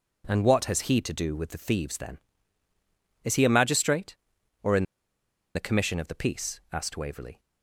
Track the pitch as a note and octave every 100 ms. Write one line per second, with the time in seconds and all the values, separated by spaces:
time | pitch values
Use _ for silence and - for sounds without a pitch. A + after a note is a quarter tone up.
0 | _ _ - G#2 G#2+ C3 - G2 - B2+
1 | - D#2+ E2 D2+ D#2+ - - G#2+ C#2+ -
2 | - - _ _ _ _ _ _ _ _
3 | _ _ A#2 B2 C3 A#2+ B2+ D3 - D3
4 | - - _ _ _ _ G2+ G2 F#2 _
5 | _ _ _ _ _ - - G#2+ - F2
6 | D#2+ - B2 - - - _ D#2+ - -
7 | D2 C#2 A#1+ - _ _